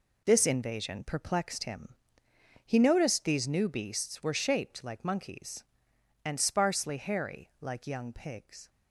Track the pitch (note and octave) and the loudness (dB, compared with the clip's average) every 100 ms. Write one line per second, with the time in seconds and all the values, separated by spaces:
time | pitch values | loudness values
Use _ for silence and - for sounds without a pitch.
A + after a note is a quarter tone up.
0 | _ _ - A#3 E3 C3 A#2 A2+ - G2 | _ _ 4 6 6 0 -2 -6 -6 -8
1 | - D#3 - F3+ - - - F#2+ - - | -6 -8 0 -2 -2 -8 -8 -10 -14 -20
2 | _ _ _ _ _ - _ A3+ B3 F4 | _ _ _ _ _ -20 _ 6 8 6
3 | D#4 - - D3 B2+ D#3+ G#3 C3 G#2 - | 6 2 2 0 2 0 0 -2 -4 -6
4 | - - D3+ D3 - C4+ - - B2+ A2+ | -6 -4 -4 0 2 0 -2 -8 -10 -6
5 | F3 F#3+ - - - - _ _ _ _ | -4 -4 -6 -14 -12 -14 _ _ _ _
6 | _ _ D3+ C#3+ - - G3 - - C#3+ | _ _ -6 -2 0 4 4 2 -4 -6
7 | - G3+ C3 - - _ C3+ B2 - C3+ | -2 -2 -2 -8 -18 _ -8 -6 -6 -6
8 | B2 A#2 D3+ A2 _ - - _ _ | -8 -10 -10 -10 _ -20 -20 _ _